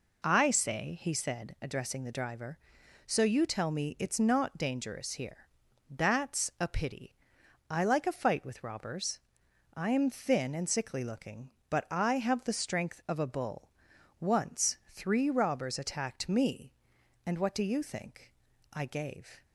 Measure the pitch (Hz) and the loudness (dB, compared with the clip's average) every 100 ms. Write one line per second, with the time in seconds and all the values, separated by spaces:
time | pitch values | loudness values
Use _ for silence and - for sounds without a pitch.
0 | _ _ 160 190 285 - - 110 135 170 | _ _ 4 6 6 4 0 -4 -6 -4
1 | 170 156 - 120 117 - 131 139 123 135 | -2 0 -2 -4 -8 -10 -4 -4 -4 -6
2 | 123 120 120 117 120 160 _ - - - | -6 -4 -6 -6 -10 -12 _ -20 -20 -20
3 | - - 220 240 320 - 165 151 147 - | -2 4 4 4 2 2 0 0 -2 -4
4 | 190 - 220 262 269 - 143 127 113 - | -4 2 4 4 2 -2 -2 -2 -6 -8
5 | - - 120 - - _ _ _ _ 135 | -8 -8 -8 -10 -20 _ _ _ _ 0
6 | 170 247 285 - - _ 175 - 147 - | 2 2 0 -4 -4 _ -2 0 -2 -6
7 | 127 _ _ _ - _ _ 160 196 269 | -18 _ _ _ -20 _ _ 0 4 4
8 | 359 - 240 160 135 - 120 107 113 160 | 2 2 2 2 -2 -10 -10 -8 -6 -4
9 | - - _ _ _ _ _ - 180 269 | -6 -6 _ _ _ _ _ -6 0 2
10 | 277 - - 254 131 151 180 - - 135 | 2 0 2 4 4 -2 0 -2 -2 -4
11 | 120 110 110 107 127 _ _ 156 - 165 | -4 -8 -10 -12 -14 _ _ -2 0 0
12 | 220 262 233 254 - - - 180 170 - | 2 2 2 0 0 -2 0 0 -2 -6
13 | - 160 143 135 117 - _ _ _ - | -4 -2 0 -2 -4 -6 _ _ _ -20
14 | - _ 170 220 - - - - - - | -20 _ 2 2 2 -2 -2 -2 -16 -8
15 | 185 220 277 254 190 135 131 139 139 - | 0 2 4 2 2 0 -4 -4 -6 -4
16 | 131 - - 208 254 113 - _ _ _ | -6 -6 0 4 2 0 -14 _ _ _
17 | _ _ - 170 196 196 196 269 294 - | _ _ -4 0 0 0 0 0 -2 -8
18 | - - - _ _ _ _ 151 139 147 | -10 -18 -20 _ _ _ _ -8 -6 -4
19 | 151 - - - _ | -6 -10 -18 -20 _